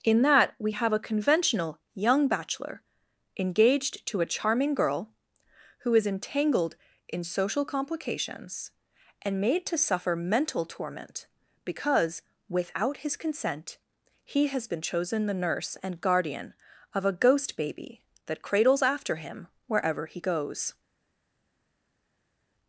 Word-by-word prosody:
In 225 +2 +5
that 280 -2 +7
we 215 -1 -1
have 215 +1 0
a 215 - 0
conventional 220 - +2
young 255 +8 +4
bachelor, - - -3 0.5
engaged 225 +9 +3
to 195 -6 -1
a - - +3
charming 250 - +1
girl, 220 -5 0 0.7
who 240 -3 -1
is 220 -2 +5
entangled 205 - 0 0.3
in 175 - -4
social 195 +11 -1
complications 285 +4 -5 0.5
and 195 -1 -2
made 295 - +1
to 335 - -2
suffer 180 - +2
mental 215 - 0
torment - - -9 0.4
because, 170 - 0 0.3
without 185 +9 -2
his 300 -1 -3
consent, 315 -1 -4 0.5
he 290 0 +1
has 265 -4 -4
been 165 -2 -5
chosen 180 +6 -1
the 200 - -1
nurse 180 -2 -2
and 180 -3 -6
guardian 180 -6 0 0.4
of 195 -1 -1
a 195 - +3
ghost 260 +9 +3
baby - - -6 0.3
that - - -5
cradles 255 +7 +4
after 260 - +1
him 175 +4 -11 0.2
wherever 160 -8 0
he 175 +2 -12
goes. 165 -5 -2
215 Hz, 125 wpm, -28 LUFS, 180-275 Hz, 0.7 s, that